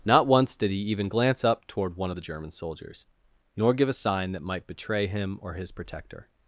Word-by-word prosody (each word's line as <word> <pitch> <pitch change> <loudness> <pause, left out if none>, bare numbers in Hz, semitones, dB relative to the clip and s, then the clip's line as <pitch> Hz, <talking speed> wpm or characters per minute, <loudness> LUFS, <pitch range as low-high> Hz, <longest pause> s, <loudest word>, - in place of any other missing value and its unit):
Not - - +7
once 130 -2 +6
did 105 -2 0
he 95 - -1
even 105 0 -2
glance 120 +5 +2
up 115 -1 +3
toward 95 -3 -4
one 95 -1 -3
of 90 - -6
the 90 - -9
German 80 -2 -9
soldiers, 80 -2 -11 0.5
nor 115 +4 +5
give 140 +1 +3
a - - +2
sign 95 -6 -1
that 95 - -7
might 95 -1 -6
betray 105 -2 -2
him 100 0 -4
or 90 - -9
his 90 0 -8
protector. - - -13
100 Hz, 220 wpm, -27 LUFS, 90-115 Hz, 0.5 s, Not